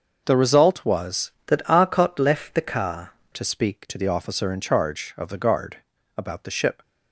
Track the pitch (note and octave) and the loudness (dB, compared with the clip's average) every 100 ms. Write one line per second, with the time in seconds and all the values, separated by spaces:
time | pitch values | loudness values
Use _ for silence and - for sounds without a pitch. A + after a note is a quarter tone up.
0 | _ _ - C3 B2+ C#3+ E3+ - A#2 F2 | _ _ 0 2 6 6 6 4 -2 -2
1 | F2+ F#2 - _ - D3 - E3 F#3 - | -2 -8 -8 _ -2 -2 4 4 4 2
2 | E3+ - C#3 D3+ - - - B2 F#2+ E2+ | 0 2 0 0 -2 -6 -4 -4 -4 -6
3 | F2 _ _ - - - G#2+ - - - | -14 _ _ -10 -8 -2 -4 -4 -14 -4
4 | F#2+ F2 - - G2 F#2+ - A#2+ D#2 D2+ | -2 -2 -4 -6 -4 -4 0 0 0 -6
5 | - - F2 F#2+ A#2 F#2+ - - _ _ | -14 -12 -10 -2 0 0 -4 -16 _ _
6 | _ - F#2+ E2+ - - - - _ _ | _ -10 -8 -10 -10 -4 -4 -4 _ _
7 | _ | _